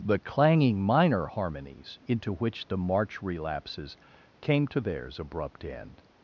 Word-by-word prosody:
The 105 Hz, 0 st, +2 dB
clanging 140 Hz, -, +4 dB
minor 145 Hz, -, +4 dB
harmonies 70 Hz, -9 st, -8 dB
into 115 Hz, -4 st, -2 dB
which 115 Hz, +2 st, -4 dB
the 95 Hz, -, -3 dB
march 95 Hz, +3 st, -1 dB
relapses 85 Hz, -5 st, -7 dB, 0.4 s
came 145 Hz, -1 st, +3 dB
to -, -, -2 dB
theirs 65 Hz, +1 st, -6 dB
abrupt -, -, -9 dB
end. -, -, -13 dB
105 Hz, 135 wpm, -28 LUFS, 90-130 Hz, 0.4 s, clanging